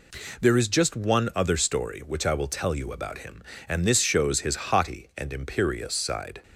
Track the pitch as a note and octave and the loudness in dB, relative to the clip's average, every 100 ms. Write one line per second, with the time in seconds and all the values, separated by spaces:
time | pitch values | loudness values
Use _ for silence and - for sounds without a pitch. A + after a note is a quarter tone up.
0 | - - - - B2 A#2+ A2+ D3+ E3+ A2+ | -18 -16 -14 4 6 6 4 2 2 0
1 | G#2 A2+ A2+ - F2 E2 - C2+ A#1 G1+ | 2 4 2 0 2 2 2 0 -2 -8
2 | - D#2 F2 D2+ C#2+ - F#2 D2+ B1 A1+ | -6 -2 0 0 -2 -2 -2 -2 -6 -8
3 | G#1 - - - - - - E2 F#2 B2+ | -8 -10 -14 -16 -18 -18 -4 0 2 2
4 | - F2 C#2+ C#2+ - - - G2+ - - | 4 4 4 0 -2 -4 2 2 2 -6
5 | - - C#2+ C2+ C2+ - E2+ A#1+ - - | -14 -10 -8 -6 -4 0 0 0 -4 -4
6 | - A1 - - - | -4 -6 -8 -16 -20